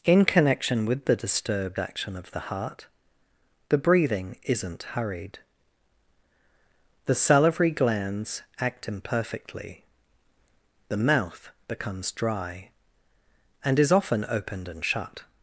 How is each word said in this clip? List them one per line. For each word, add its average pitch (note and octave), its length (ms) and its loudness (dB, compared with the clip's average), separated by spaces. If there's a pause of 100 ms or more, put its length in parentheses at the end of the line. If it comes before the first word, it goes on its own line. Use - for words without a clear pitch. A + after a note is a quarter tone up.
In F#3+ 220 8
connection C3 600 2
with B2+ 180 -2
the B2+ 100 6
disturbed G2 640 -4
action G2 380 -6
of F2+ 160 -12
the - 80 -8
heart, G2+ 480 -8 (800)
the D3 80 4
breathing C3 680 2
isn't F2+ 380 -4 (120)
hurried. G#2 440 -6 (1700)
The C3+ 100 2
salivary D#3+ 540 4
glands G#2+ 720 -2 (180)
act - 260 -4
imperfectly; A2 960 -8 (1040)
the G#2 100 -2
mouth A2+ 540 0 (160)
becomes F#2+ 460 -8
dry, F#2 560 -6 (960)
and C3+ 120 2
is C#3+ 140 4
often G#2 380 2
opened G2 400 -6
and D#2+ 160 -8
shut. - 400 -6 (180)